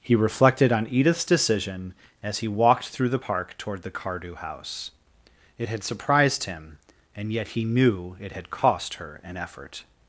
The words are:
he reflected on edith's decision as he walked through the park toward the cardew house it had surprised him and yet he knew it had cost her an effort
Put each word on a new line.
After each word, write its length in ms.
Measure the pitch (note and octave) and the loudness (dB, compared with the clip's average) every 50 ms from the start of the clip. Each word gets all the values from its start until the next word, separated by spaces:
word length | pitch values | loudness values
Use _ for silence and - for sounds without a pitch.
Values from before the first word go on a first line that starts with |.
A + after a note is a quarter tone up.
he 140 | _ - A#2+ | _ 4 4
reflected 560 | A2 G#2+ G#2+ - - C3 C3 B2 - C#3 A#2+ | 4 4 2 4 6 6 6 6 6 2 4
on 160 | A#2 A2 A2 - | 4 0 -2 0
edith's 360 | B2 B2+ C3+ D#3+ E3+ E3+ - | 0 2 4 4 2 0 0
decision 680 | - F3 D#3+ - - A2 G2+ F#2+ G2 F#2 F#2 F#2 F#2 - _ _ _ _ _ - | 0 2 2 4 2 0 0 0 -6 -8 -8 -10 -12 -14 _ _ _ _ _ -8
as 160 | G#2 G2+ - | -8 -6 -4
he 80 | A2+ | -4
walked 420 | A2 G#2 G#2 A#2 A#2 B2+ A#2+ - - | -4 0 4 6 6 6 4 2 -12
through 200 | - - C3 A#2+ | -4 -2 0 0
the 100 | B2+ | 0
park 400 | C3 - - G2+ F2+ F2+ - - - | -2 -2 -4 -4 -4 -4 -8 -12 -12
toward 240 | - A2 G2+ F#2+ | -8 -8 -8 -8
the 80 | F2 F#2+ | -10 -10
cardew 460 | - - - F#2+ F#2 F2 E2+ F2 E2+ | -12 -8 -6 -6 -6 -6 -8 -10 -12
house 540 | - - D#2 D2+ C2 - - - - - - _ _ _ _ _ _ _ _ _ _ _ _ _ - | -10 -10 -12 -12 -12 -12 -12 -12 -12 -12 -14 _ _ _ _ _ _ _ _ _ _ _ _ _ -8
it 100 | A#2 G#2 | -6 -6
had 140 | A2+ G#2+ | -6 -6
surprised 640 | - - A#2 G2+ - - C#3+ D3 C#3+ C#3 - - - | -6 -8 -8 -6 0 2 4 6 6 4 2 -2 -6
him 320 | G2+ F2 D#2 D2+ D#2 D#2 - _ _ _ _ _ _ _ | -8 -8 -10 -12 -16 -18 -20 _ _ _ _ _ _ _
and 180 | G#2 G#2+ G#2+ | -8 -6 -4
yet 160 | A2 A2+ G#2+ - | -4 -4 -4 -4
he 160 | - A#2 A2+ | -4 -2 -2
knew 520 | A2+ A#2 B2+ C3 B2 G#2 F#2 F2+ F2+ F2+ F2 | 2 4 6 6 6 4 2 -6 -12 -12 -12
it 140 | G#2 F#2+ | -14 -10
had 180 | - G2 E2+ - | -10 -10 -12 -10
cost 440 | - - - B2+ G2 E2+ - - - | -4 2 4 4 4 2 -4 -10 -10
her 260 | - E2+ D2+ D2+ D2 - | -12 -12 -14 -14 -16 -14
an 120 | F2 F2+ | -12 -8
effort 480 | F2+ F2 - - C2+ C#2 C#2+ - - - _ _ _ _ | -8 -8 -10 -10 -16 -16 -16 -16 -18 -18 _ _ _ _